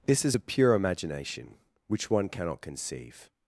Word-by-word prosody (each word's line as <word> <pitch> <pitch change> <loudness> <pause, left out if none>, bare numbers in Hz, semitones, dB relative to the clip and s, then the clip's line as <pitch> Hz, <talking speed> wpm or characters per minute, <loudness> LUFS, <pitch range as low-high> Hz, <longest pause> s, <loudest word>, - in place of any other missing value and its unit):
This 140 +4 +5
is 140 -3 +3
a 125 - +3
pure 125 +3 +5
imagination 85 -7 -3 0.3
which 105 - -2
one 100 -3 +2
cannot 85 -2 -6
conceive. 65 -4 -9
95 Hz, 155 wpm, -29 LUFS, 75-120 Hz, 0.3 s, This